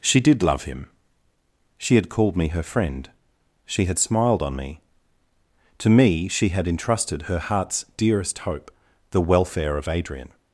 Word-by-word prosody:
She 135 - +5
did 150 +3 +4
love 70 -1 +1
him; 65 0 -12 0.9
she - - +2
had 105 -6 +3
called 110 -3 0
me 80 -3 0
her 85 +1 -5
friend; 80 - -4 0.6
she 95 - -1
had 95 - -4
smiled 115 -3 +2
on 70 -1 -4
me; 70 +4 -10 1.0
to 110 - +2
me 105 -8 +6
she 100 +2 0
had 90 -1 -3
entrusted 115 +7 -2
her - - -4
heart's - - -2
dearest 110 -4 0
hope, - - -8 0.4
the 90 - +2
welfare 90 -4 +1
of 75 - -7
Adrian. 80 -6 -6
90 Hz, 160 wpm, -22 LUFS, 80-110 Hz, 1.0 s, me